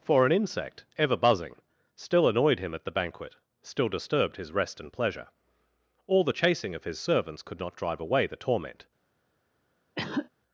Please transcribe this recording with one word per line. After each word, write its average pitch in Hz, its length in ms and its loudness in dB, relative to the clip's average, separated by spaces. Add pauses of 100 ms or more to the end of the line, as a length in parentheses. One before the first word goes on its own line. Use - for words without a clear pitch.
For 131 240 6
an 131 60 4
insect, 170 540 -2 (120)
ever 135 180 2
buzzing, 87 400 2 (400)
Still 175 320 2
annoyed 123 300 4
him 92 160 -6
at 80 120 -8
the 85 60 -6
banquet, 82 440 -4 (260)
Still - 260 -2
disturbed 95 500 -2
his 82 140 -10
rest 92 280 -2
and 78 120 -14
pleasure. - 360 -4 (800)
All 190 160 4
the 143 100 0
chasing 165 420 0
of 80 120 -10
his 82 120 -6
servants 98 440 -2
Could 85 180 -14
not 87 160 -8
drive 82 240 -4
away 104 260 0
the 87 120 -10
torment. 85 480 -4 (1700)